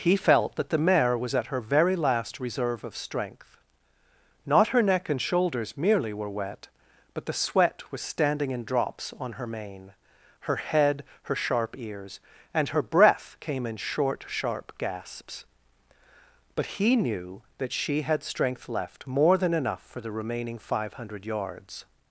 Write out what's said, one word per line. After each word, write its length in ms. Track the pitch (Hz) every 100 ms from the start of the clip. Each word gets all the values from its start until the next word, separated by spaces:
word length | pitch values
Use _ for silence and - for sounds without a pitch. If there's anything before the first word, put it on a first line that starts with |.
He 140 | 175
felt 400 | 196 - 139 107
that 160 | - 135
the 80 | 143
mare 360 | 165 180 123
was 200 | 123 120
at 120 | 127 113
her 140 | 131
very 340 | 110 143 180
last 440 | 185 147 120 113 -
reserve 440 | 123 123 120 117
of 140 | 117 -
strength; 600 | - 131 101 110 - _ _ _ _ _ _ _ _ _ 135
not 220 | 151 220
her 120 | 254
neck 280 | 202 185 -
and 120 | 135
shoulders 560 | - 175 180 131 110 -
merely 340 | 175 208 113
were 200 | 104 104
wet, 380 | 101 98 - - _ _ _ _
but 140 | - -
the 100 | -
sweat 460 | - 190 175 - -
was 100 | 127
standing 480 | - - 147 147 139
in 140 | 123
drops 500 | 113 127 107 - - 202
on 140 | 127
her 120 | 107
mane, 480 | 120 113 104 95 95 - _ _ _ _ -
her 60 |
head, 480 | 127 - 156 143 139 - -
her 100 | -
sharp 400 | 135 - 123 113 -
ears, 420 | 110 101 98 - _ - _
and 180 | 160 143
her 120 | 156
breath 560 | 123 160 202 - - -
came 280 | - 135 120
in 100 | 110
short, 480 | - - 135 - -
sharp 480 | - 127 107 - -
gasps. 680 | 110 92 - - - - - _ _ _ _ _ _ - _ _ _
But 260 | - 151 -
he 140 | 214
knew 480 | 254 139 101 90 98 _ -
that 120 | 131
she 300 | - - 147
had 220 | 147 151
strength 440 | - - 131 127 -
left 380 | 110 90 -
more 320 | - 131 160 185
than 160 | 175
enough 300 | 165 123 92 -
for 140 | 123
the 100 | 113
remaining 460 | 107 110 120 120 117
five 380 | - 117 107
hundred 300 | - 110 104
yards. 600 | 101 110 95 90 95 - - _ _